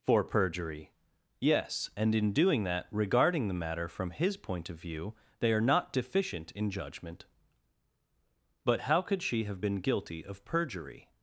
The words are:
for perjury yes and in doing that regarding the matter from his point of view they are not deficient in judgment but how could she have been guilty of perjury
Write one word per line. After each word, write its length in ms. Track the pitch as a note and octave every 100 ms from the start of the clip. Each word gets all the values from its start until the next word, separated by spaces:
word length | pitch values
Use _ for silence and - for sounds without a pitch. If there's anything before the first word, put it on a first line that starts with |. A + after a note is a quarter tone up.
for 200 | - A2+
perjury 680 | - A2 F#2 F2 E2 D2+ D#2 _ _ _ _ _
yes 500 | C#3 C#3+ - - -
and 200 | - A2
in 180 | A2 G#2
doing 300 | G#2+ F#3 C3+
that 240 | F#2+ F2 -
regarding 560 | G#2 G2+ A#2+ D#3 F3+ G#2+
the 60 |
matter 340 | F2+ E2 E2 E2+
from 240 | - F#2
his 240 | - F3 G3
point 320 | - F2+ E2+
of 100 | E2
view 360 | F2 D#2 F#2 - _ _
they 140 | A#2
are 80 | A2
not 320 | A#2 E3 -
deficient 580 | C3 - G3 F#3+ F2 E2
in 160 | G2+ G#2+
judgment 560 | F#2 C#2+ - E2 E2+ - _ _ _ _ _ _ _ _ _ _ _ _ _
but 160 | B2 A2+
how 200 | G#2+ E3
could 200 | F3+ F#3+
she 220 | - A#2
have 200 | G#2 F#2+
been 160 | G2+ G2+
guilty 440 | C3 A2+ - E2
of 200 | - G2
perjury 680 | - E3 D#3+ F#2+ C#2 A1+ - _